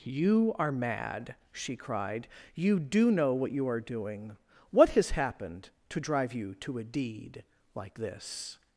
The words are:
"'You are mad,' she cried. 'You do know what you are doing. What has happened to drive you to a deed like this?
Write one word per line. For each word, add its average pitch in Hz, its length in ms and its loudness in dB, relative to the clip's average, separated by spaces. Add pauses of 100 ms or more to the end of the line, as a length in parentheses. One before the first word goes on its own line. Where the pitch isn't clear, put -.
"'You 208 540 4
are 151 140 0
mad,' 117 640 -4 (160)
she - 240 -8
cried. 107 520 -6 (280)
'You 190 240 4
do 208 320 4
know 151 220 4
what 131 180 0
you 135 160 -2
are 120 120 0
doing. 107 580 -8 (340)
What 302 180 10
has - 220 2
happened 98 580 -4 (200)
to - 100 -4
drive 135 340 -2
you 101 220 -6
to 131 220 -8
a 113 60 -6
deed 117 600 -8 (320)
like 98 240 -12
this? - 640 -10 (180)